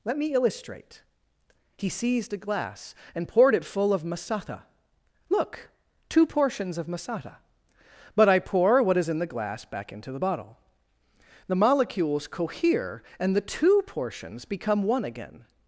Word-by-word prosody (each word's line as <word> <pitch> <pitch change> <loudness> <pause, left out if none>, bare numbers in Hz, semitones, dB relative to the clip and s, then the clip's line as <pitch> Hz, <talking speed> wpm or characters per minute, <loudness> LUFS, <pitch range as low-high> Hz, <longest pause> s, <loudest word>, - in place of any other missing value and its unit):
Let 245 +6 -3
me 300 0 -2
illustrate." 265 - -2 0.7
He 195 - -3
seized 240 0 -2
a - - -3
glass 205 0 -6 0.2
and 170 0 -4
poured 250 +4 +7
it - - -2
full 200 0 0
of 190 -5 -1
masata. 175 +4 -6 0.7
"Look! 400 - -2 0.4
Two 325 0 +6
portions 245 - -1
of 170 - -5
masata. 175 +7 -8 0.8
But 215 0 +8
I 190 -1 +7
pour 195 +8 +4
what 185 -3 +3
is 175 -2 +1
in 160 -1 -1
the 175 - -2
glass 110 -6 -6
back 100 0 -10
into 105 +6 -12
the 135 - -8
bottle. 185 +3 -4 0.9
The 185 - -1
molecules 190 - +2
cohere 335 - -1 0.2
and 190 +2 0
the - - +4
two 380 - +3
portions - - -8
become 205 0 -1
one 235 +2 0
again. 120 0 -11
200 Hz, 155 wpm, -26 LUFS, 170-245 Hz, 0.9 s, But